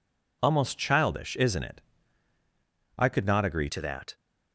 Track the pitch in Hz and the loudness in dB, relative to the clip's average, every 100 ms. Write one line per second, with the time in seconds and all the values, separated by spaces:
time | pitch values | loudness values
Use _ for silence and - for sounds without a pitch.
0 | _ _ _ _ 131 156 127 - - 143 | _ _ _ _ 2 2 0 -4 2 2
1 | 131 73 - - 127 90 60 - _ _ | 2 -2 -8 0 2 2 -6 -12 _ _
2 | _ _ _ _ _ _ _ _ _ - | _ _ _ _ _ _ _ _ _ -2
3 | 131 131 101 101 101 78 73 - 76 67 | 0 2 2 2 2 0 -2 -4 -6 -8
4 | - - _ _ _ | -12 -18 _ _ _